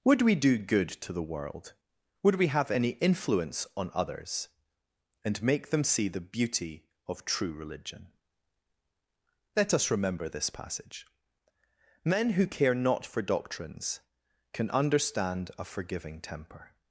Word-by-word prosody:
Would 265 0 +7
we 225 -2 +7
do 140 -8 +5
good 100 -4 +1
to - - -7
the 90 - -3
world? 80 -3 -8 0.5
Would 200 0 +7
we 185 -2 +4
have 145 -2 +1
any 120 -1 +2
influence 170 - +2
on - - -4
others, - - -3 0.7
and 105 -1 -2
make 140 +4 +2
them 155 -2 +2
see 110 -6 +4
the 90 -2 -7
beauty 90 -8 -2 0.2
of - - -7
true 80 - -1
religion? 75 0 -11 1.5
Let 205 -3 +4
us 150 - +3
remember 95 -4 0
this - - -1
passage. - - -9 1.0
Men 205 +8 +3
who 195 -2 +3
care 140 -7 +3
not 125 +1 +1
for - - -3
doctrines, - - -3 0.5
can 115 -2 -2
understand 125 -10 +2
a - - -5
forgiving 80 +1 -8
temper. 80 -1 -13
120 Hz, 140 wpm, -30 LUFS, -, 1.5 s, Would